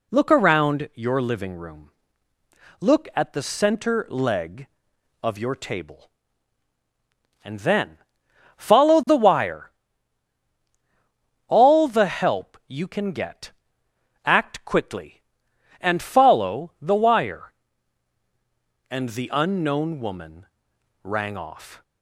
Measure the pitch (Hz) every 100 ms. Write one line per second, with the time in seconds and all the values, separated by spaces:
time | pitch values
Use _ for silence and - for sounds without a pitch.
0 | _ 254 285 302 185 156 147 143 147 -
1 | 117 135 120 113 95 87 85 78 76 _
2 | _ _ _ _ _ _ - _ - 302
3 | - - 151 147 - - 208 220 233 226
4 | - 131 131 98 82 101 139 _ _ _
5 | _ _ 117 104 120 135 - 104 76 -
6 | _ _ _ _ _ _ _ _ _ _
7 | _ _ _ _ 101 104 123 196 87 80
8 | _ _ _ _ _ _ - 226 302 320
9 | 277 302 208 151 101 78 - _ _ _
10 | _ _ _ _ _ _ _ _ _ _
11 | _ _ _ _ _ 190 262 311 311 220
12 | 190 - 175 101 - _ _ 135 180 -
13 | 202 127 87 - - _ _ _ _ _
14 | _ _ - 190 - - - 175 - 101
15 | 76 _ _ _ _ _ _ _ 180 175
16 | - 262 262 156 92 113 170 _ 147 202
17 | 226 220 120 80 - _ _ _ _ _
18 | _ _ _ _ _ _ _ _ _ 131
19 | 127 110 123 139 170 196 151 143 160 156
20 | 113 90 80 80 - _ _ _ _ _
21 | 95 107 104 101 80 - - - _ _